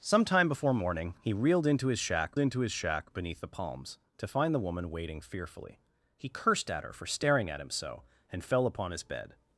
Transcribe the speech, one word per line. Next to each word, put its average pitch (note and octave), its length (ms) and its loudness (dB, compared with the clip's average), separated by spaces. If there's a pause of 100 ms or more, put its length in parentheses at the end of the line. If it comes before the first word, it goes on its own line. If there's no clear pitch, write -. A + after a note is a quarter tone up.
Some G#3+ 220 6
time F3+ 240 6
before C#3 240 2
morning F2 480 0
he A2+ 100 0
reeled D3 360 4
into C#3 180 4
his B2+ 140 2
shack E2 400 0
into B2+ 180 2
his B2 140 0
shack D#2 420 -2
beneath E2+ 260 -6
the - 80 -8
palms, C#2 500 -8 (200)
to G2+ 100 -6
find D#3 260 0
the C#3+ 60 2
woman F2 320 -2
waiting D#2+ 300 -6
fearfully. - 580 -10 (380)
He - 100 -10
cursed - 420 0
at D#2 140 -4
her C#2 100 -12
for - 140 -12
staring C#3 420 2
at D2 120 -6
him C2+ 100 -12
so, - 320 -8 (300)
and F2+ 120 -6
fell B2+ 220 2
upon F#2+ 240 -2
his E2+ 140 -8
bed. - 320 -10 (220)